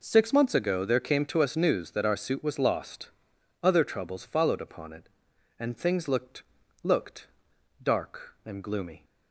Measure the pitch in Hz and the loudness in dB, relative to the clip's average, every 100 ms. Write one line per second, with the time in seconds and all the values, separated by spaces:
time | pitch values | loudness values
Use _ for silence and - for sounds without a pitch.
0 | - 220 220 285 285 135 104 92 98 123 | 6 4 6 4 4 2 0 -2 2 0
1 | - 143 147 165 139 160 170 101 82 104 | 2 -2 0 2 2 2 2 0 -2 -2
2 | 107 101 - 135 151 139 127 82 - - | 0 -2 -4 -4 -4 0 2 0 -6 -16
3 | - _ _ _ _ _ 185 175 - 107 | -20 _ _ _ _ _ 2 2 0 -4
4 | 82 92 - 156 160 98 - - 80 80 | -8 -10 -4 0 2 0 -6 -10 -14 -14
5 | _ _ _ _ _ _ 120 120 175 180 | _ _ _ _ _ _ -8 -2 -2 0
6 | 160 131 - - _ _ _ _ 175 151 | 0 -2 -2 -20 _ _ _ _ 0 0
7 | - - - _ _ _ _ _ 127 110 | 0 -20 -20 _ _ _ _ _ 0 0
8 | 80 - - _ 110 98 98 104 87 78 | -2 -16 -18 _ -10 -10 -4 -4 -6 -12
9 | _ _ _ | _ _ _